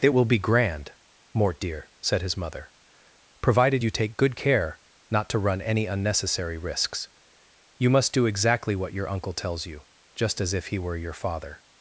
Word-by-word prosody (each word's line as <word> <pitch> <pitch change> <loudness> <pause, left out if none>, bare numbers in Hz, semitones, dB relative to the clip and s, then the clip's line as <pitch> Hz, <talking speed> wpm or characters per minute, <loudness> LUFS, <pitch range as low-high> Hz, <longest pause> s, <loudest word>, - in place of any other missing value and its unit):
"It 140 +1 +6
will 125 -1 +6
be 120 0 +4
grand, 100 - +2 0.4
Mort 100 -8 +1
dear," 80 -5 -7
said - - +1
his 90 -2 -1
mother, 85 -4 -8 0.7
"provided 125 0 +5
you 115 - +1
take 110 0 -2
good 135 -2 +3
care 135 -6 +1 0.3
not 105 -1 +1
to 115 - +1
run 100 -2 0
any 110 -1 0
unnecessary 95 -4 0
risks. - - -2 0.7
You 125 -1 +4
must 135 -1 +5
do 125 -4 +4
exactly 110 0 +2
what 95 -1 -5
your 100 0 -5
uncle 95 -1 -5
tells 85 -2 -4
you, 75 -4 -13 0.3
just - - -1
as 95 -1 0
if 90 -3 -3
he 100 - -3
were 90 -2 -5
your 85 -1 -7
father." - - -7
100 Hz, 185 wpm, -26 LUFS, 90-115 Hz, 0.7 s, It